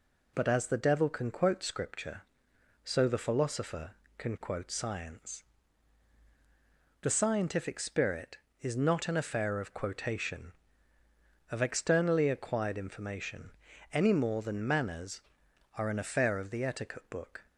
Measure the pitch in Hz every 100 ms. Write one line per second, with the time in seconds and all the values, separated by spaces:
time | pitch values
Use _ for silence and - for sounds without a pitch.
0 | _ _ _ - 120 123 - 123 143 147
1 | 151 - 120 - 185 - - - 90 -
2 | - - - _ _ _ _ _ - -
3 | 127 117 - 120 151 - - 85 80 -
4 | _ - 120 107 - 90 92 - 117 95
5 | 82 80 - - _ _ _ _ _ _
6 | _ _ - _ _ _ _ _ _ _
7 | 143 - 220 214 175 175 - - - -
8 | 117 82 - - _ _ 131 117 147 165
9 | - 165 - 117 107 104 98 - 101 95
10 | - 110 - 85 82 - _ _ _ _
11 | _ _ _ _ _ 113 123 - - 165
12 | 170 165 147 127 - 117 107 101 95 -
13 | 101 101 - 98 87 - - - - 147
14 | 208 185 117 110 110 104 110 151 113 82
15 | 95 - _ _ _ _ _ - 107 104
16 | 98 - 120 98 98 117 131 - - -
17 | _ 90 - - _